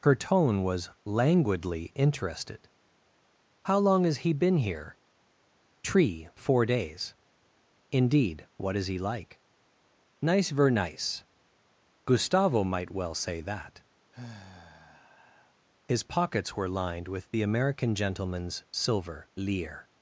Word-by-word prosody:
Her 145 -2 +8
tone 130 - +3
was 90 -2 -2 0.2
languidly 105 - +2
interested. 145 -1 -1 1.0
'How 195 +1 +3
long 195 -2 +5
has 160 -5 +2
he 170 +3 +1
been 180 +4 +3
here?' 90 - -3 0.9
'Tree 80 0 +2
four 125 -4 +3
days.' 115 -10 -2 0.8
'Indeed 125 - +3
what 95 0 -3
is 100 -2 -1
he 95 -1 -3
like?' 100 +1 -6 0.8
'Nice 180 +5 +3
ver' 140 -2 +5
nice.' 90 -10 -1 0.8
(Gustavo 130 - +4
might 90 -1 -3
well 90 -4 -5
say 85 +1 -4
that; 100 0 -9 2.0
his 120 -4 +1
pockets 175 -9 -2
were 100 -2 -1
lined 90 -2 -4
with 95 0 -8
the 115 -2 0
American 120 +2 0
gentleman's 95 -3 -4
silver 85 - -2
lire.) 95 -5 -5
105 Hz, 110 wpm, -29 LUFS, 90-140 Hz, 2.0 s, Her